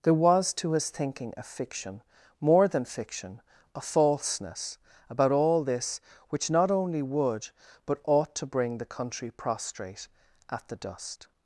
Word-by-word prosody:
There 165 - +6
was 180 +3 +6
to 170 -4 -2
his 155 -2 +1
thinking 135 -5 -6
a - - -10
fiction, 95 +3 -9 0.4
more 170 +6 +7
than 160 -9 -2
fiction, - - -9 0.3
a - - -8
falseness, 145 -2 +1 0.3
about 135 -1 +3
all 155 +3 +4
this 125 -3 -2 0.3
which 150 +1 -2
not 170 +4 +4
only 185 -6 0
would 130 -5 -1 0.4
but 145 0 -2
ought 150 0 +3
to 155 0 -3
bring 125 -4 -2
the 120 - -8
country 125 -1 -7
prostrate 110 -4 -6 0.4
at - - -8
the - - -9
dust. - - -11
145 Hz, 150 wpm, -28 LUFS, 125-160 Hz, 0.4 s, more